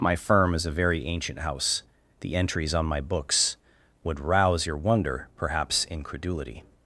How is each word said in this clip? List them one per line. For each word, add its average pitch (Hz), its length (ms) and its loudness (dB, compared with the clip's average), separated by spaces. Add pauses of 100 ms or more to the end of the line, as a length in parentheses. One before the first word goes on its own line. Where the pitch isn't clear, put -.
My 87 140 4
firm 92 400 4
is 80 100 -2
a 80 60 -2
very 82 340 2
ancient 82 320 -6
house, - 460 -4 (380)
The - 140 -6
entries 85 380 0
on 82 140 2
my 73 140 -2
books - 560 -2 (460)
would 76 160 -2
rouse 90 460 4
Your 80 100 -4
wonder, 76 520 0 (100)
perhaps 76 540 -2
incredulity. 76 720 -8 (220)